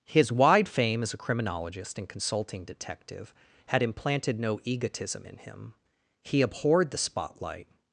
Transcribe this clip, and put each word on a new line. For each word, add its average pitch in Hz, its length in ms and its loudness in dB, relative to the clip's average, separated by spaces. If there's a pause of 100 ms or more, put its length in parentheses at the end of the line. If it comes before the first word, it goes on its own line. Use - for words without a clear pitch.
His 147 260 4
wide 151 360 6
fame 117 360 0
as 107 100 -4
a - 40 -10
criminologist 92 800 -4
and 98 120 -8
consulting 104 560 -4
detective - 680 -12 (340)
had 127 140 2
implanted 127 580 0
no 110 240 0
egotism 117 640 -4
in - 120 -16
him. 107 380 -16 (480)
He 143 180 0
abhorred 151 500 2
the - 60 -6
spotlight. 85 680 -6 (260)